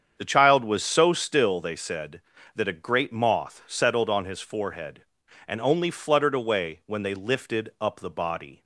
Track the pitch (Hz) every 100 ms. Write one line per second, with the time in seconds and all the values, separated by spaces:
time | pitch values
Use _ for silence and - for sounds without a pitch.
0 | _ _ 101 143 139 139 110 101 - -
1 | 170 170 - 151 110 90 82 80 - 85
2 | 76 85 _ - - - 98 80 - 120
3 | 143 113 117 92 71 - - - 123 117
4 | 107 101 92 92 - 110 98 85 76 64
5 | _ _ _ - - 110 127 170 175 -
6 | - 147 143 135 113 104 82 80 - 107
7 | 98 98 104 131 - 113 110 _ 107 -
8 | 90 78 85 82 71 65